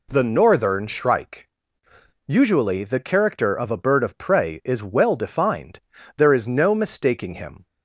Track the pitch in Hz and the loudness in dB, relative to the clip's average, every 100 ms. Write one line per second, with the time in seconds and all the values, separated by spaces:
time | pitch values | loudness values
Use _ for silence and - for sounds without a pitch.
0 | - 135 120 117 226 165 104 98 107 - | -2 -2 0 2 4 4 2 -2 -4 -4
1 | 123 95 - - _ _ _ _ _ _ | 0 0 -2 -20 _ _ _ _ _ _
2 | _ _ - 175 254 170 104 95 101 127 | _ _ -2 0 2 2 0 -2 -2 -4
3 | - 190 214 - 107 95 117 107 131 139 | 0 0 0 0 -2 -2 -4 -2 0 2
4 | 113 _ - 185 85 78 - 123 104 117 | 0 _ 0 0 0 -6 -6 -6 -2 0
5 | 226 139 104 - 196 98 67 - _ - | 2 0 -4 -2 -2 -2 -10 -20 _ -20
6 | - - 147 135 107 127 180 214 214 - | -20 2 4 4 0 0 0 0 -4 -2
7 | 135 123 90 87 80 - _ _ | -2 -2 -8 -10 -14 -16 _ _